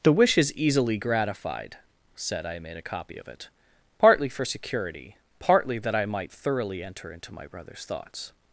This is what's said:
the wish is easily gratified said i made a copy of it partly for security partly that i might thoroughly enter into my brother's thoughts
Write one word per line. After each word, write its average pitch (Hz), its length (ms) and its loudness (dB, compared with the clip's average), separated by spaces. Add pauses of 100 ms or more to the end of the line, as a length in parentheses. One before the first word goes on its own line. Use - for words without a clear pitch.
the 156 80 8
wish 226 260 6
is 143 160 2
easily 135 440 2
gratified 101 800 -4 (380)
said 85 300 -6
i 85 140 -6
made 82 180 -12
a 82 40 -10
copy 85 360 -8
of - 100 -14
it - 220 -16 (500)
partly 190 300 8
for 131 160 -4
security 87 720 -6 (220)
partly 131 400 2
that 110 160 -2
i 107 100 2
might 101 280 -6
thoroughly 107 520 -4
enter 92 300 -12
into 87 200 -14
my 73 140 -12
brother's - 380 -16
thoughts - 480 -10 (200)